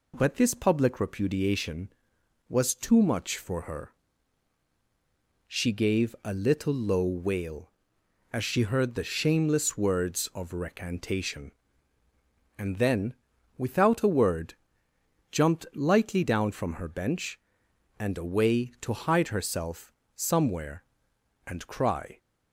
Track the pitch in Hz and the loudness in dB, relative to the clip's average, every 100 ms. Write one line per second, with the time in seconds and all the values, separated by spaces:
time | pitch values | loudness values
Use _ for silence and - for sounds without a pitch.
0 | _ - 139 - 240 - 190 156 131 - | _ 0 0 4 0 2 0 4 2 2
1 | 98 - 98 95 95 98 - 80 98 _ | -4 -2 -2 0 0 0 -2 -8 -10 _
2 | _ _ _ _ _ 123 127 - - 233 | _ _ _ _ _ 0 0 -4 4 6
3 | 196 98 - - - 87 - 76 - _ | 6 2 -4 -10 -6 -6 -6 -10 -10 _
4 | _ _ _ _ _ _ _ _ _ _ | _ _ _ _ _ _ _ _ _ _
5 | _ _ _ _ _ - 123 104 107 107 | _ _ _ _ _ -2 0 2 2 4
6 | 117 - 107 95 107 151 - 139 104 92 | 2 -2 -6 -2 0 2 0 -2 2 2
7 | 92 90 92 92 82 76 - _ _ _ | 2 0 -2 -2 -4 -10 -16 _ _ _
8 | _ _ _ 117 - 127 104 131 127 117 | _ _ _ -6 -2 0 2 2 0 -2
9 | - - 156 160 156 151 - - 101 90 | -6 0 2 4 2 2 0 0 2 2
10 | 90 87 - 98 87 90 85 - 90 87 | 0 -2 -8 -8 -8 -6 -8 -8 -8 -8
11 | - 95 - - 69 _ _ _ _ _ | -4 -4 -4 -10 -14 _ _ _ _ _
12 | _ _ _ _ _ - 98 95 123 117 | _ _ _ _ _ -8 -6 0 2 2
13 | 104 - _ _ _ - 127 - 208 226 | -2 -8 _ _ _ -8 -4 2 2 4
14 | 208 151 98 82 85 - _ _ _ _ | 2 4 4 2 -6 -14 _ _ _ _
15 | _ _ _ - 156 165 - - 143 208 | _ _ _ 2 2 2 -4 -4 2 2
16 | 214 190 170 110 107 - 92 80 87 85 | 4 0 2 2 2 -2 -6 -4 -8 -4
17 | 98 180 - - _ _ _ _ _ _ | -2 -2 -6 -12 _ _ _ _ _ _
18 | 104 85 85 95 110 120 123 _ - 110 | -6 -4 -2 2 2 2 -2 _ -6 -4
19 | - 170 165 104 - 90 85 85 - _ | 2 2 2 -2 -2 -4 -6 -10 -16 _
20 | _ - - 165 143 85 73 85 _ _ | _ -8 0 2 2 0 -8 -12 _ _
21 | _ _ _ _ - 87 - - 127 80 | _ _ _ _ -10 -10 -10 -2 0 0
22 | - - _ _ _ | -8 -20 _ _ _